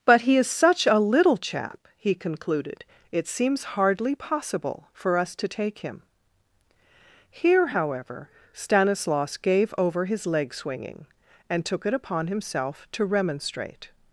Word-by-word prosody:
'But 240 Hz, -2 st, +9 dB
he 265 Hz, +2 st, +5 dB
is 255 Hz, -2 st, +4 dB
such 345 Hz, +6 st, +5 dB
a 215 Hz, -, +7 dB
little 260 Hz, -, +5 dB
chap,' -, -, -7 dB
he 200 Hz, -3 st, 0 dB
concluded, 160 Hz, -3 st, -5 dB, 0.3 s
'it 165 Hz, -1 st, -2 dB
seems 265 Hz, +6 st, -1 dB
hardly 200 Hz, +7 st, +2 dB
possible 305 Hz, +1 st, -5 dB
for 180 Hz, -2 st, -1 dB
us 180 Hz, 0 st, -1 dB
to 200 Hz, -, -3 dB
take 210 Hz, +2 st, -5 dB
him.' -, -, -10 dB, 1.3 s
Here, 355 Hz, +1 st, +4 dB
however, 130 Hz, -4 st, -4 dB, 0.2 s
Stanislaus 195 Hz, -8 st, +1 dB
gave 195 Hz, +3 st, +2 dB
over 180 Hz, -1 st, 0 dB
his 210 Hz, -1 st, -4 dB
leg 150 Hz, -6 st, -1 dB
swinging 145 Hz, +2 st, -9 dB, 0.4 s
and 170 Hz, -1 st, -2 dB
took 185 Hz, 0 st, -4 dB
it 205 Hz, -, +1 dB
upon 165 Hz, -11 st, -3 dB
himself 175 Hz, -9 st, -5 dB
to 215 Hz, -, -1 dB
remonstrate. 185 Hz, -8 st, -3 dB
195 Hz, 140 wpm, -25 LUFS, 165-225 Hz, 1.3 s, But